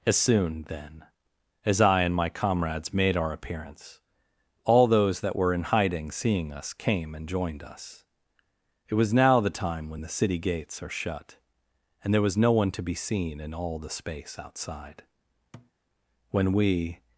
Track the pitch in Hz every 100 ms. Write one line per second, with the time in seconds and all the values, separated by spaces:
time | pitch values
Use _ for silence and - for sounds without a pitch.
0 | - 101 - 110 87 80 78 76 78 78
1 | - _ _ _ _ _ 107 98 104 92
2 | 90 87 85 - 101 90 82 80 - 98
3 | 95 87 80 78 - 82 76 73 - -
4 | _ _ _ _ _ _ - 120 123 110
5 | 101 90 101 92 90 87 82 110 98 85
6 | 78 - 117 98 76 71 - - - 98
7 | 78 80 78 90 90 73 64 62 - -
8 | _ _ _ _ _ _ _ _ _ 107
9 | 110 123 131 127 101 - 87 82 78 78
10 | 78 - 104 87 90 82 76 - 85 -
11 | 87 76 - _ _ _ _ _ _ _
12 | 101 107 104 92 117 113 98 - 87 85
13 | - 104 85 73 76 80 87 78 80 -
14 | - 76 - - 76 - - 76 73 -
15 | _ _ _ _ _ - _ _ _ _
16 | _ _ _ 101 95 98 101 90 82 85
17 | _